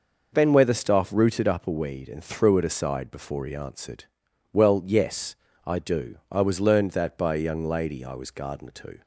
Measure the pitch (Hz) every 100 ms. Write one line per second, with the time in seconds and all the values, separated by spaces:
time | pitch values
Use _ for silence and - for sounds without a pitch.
0 | _ _ _ - 151 143 123 113 - 101
1 | 90 101 113 - 104 87 - 78 73 67
2 | 65 67 - - 110 95 82 - 78 67
3 | 64 - - 71 67 71 69 - - 60
4 | - _ _ _ _ 98 107 98 92 107
5 | 73 - - - _ _ - 90 82 82
6 | 60 - _ 98 98 92 104 107 98 90
7 | 85 - 85 78 80 80 80 82 80 69
8 | 65 65 65 - 69 71 65 - - -